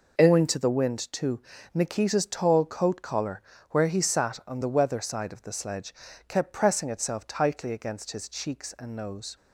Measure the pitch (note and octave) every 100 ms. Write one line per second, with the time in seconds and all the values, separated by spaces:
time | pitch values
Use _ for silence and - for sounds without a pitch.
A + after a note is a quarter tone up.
0 | _ - E3 E3+ D#3 C3+ B2+ B2+ C3 A#2
1 | - - C#3+ A#2+ - - - E3 F3 -
2 | G#3 G#3 - - F3 D#3+ D#3 - F3+ F#3
3 | - A2+ G#2+ F#2+ _ - _ D3+ D#3+ F#3
4 | E3+ D#3+ F2 - - B2+ B2+ C#3 C#3 A#2+
5 | - A2+ G#2 F#2+ - - G#2+ G2 - -
6 | - - _ F#3+ F3+ - G#3 - C#3+ A2+
7 | - A2 - - D3+ D3 B2 A2+ A#2 G#2+
8 | - G#2+ - - - C3 - - A#2+ A2+
9 | G#2 G2 - - _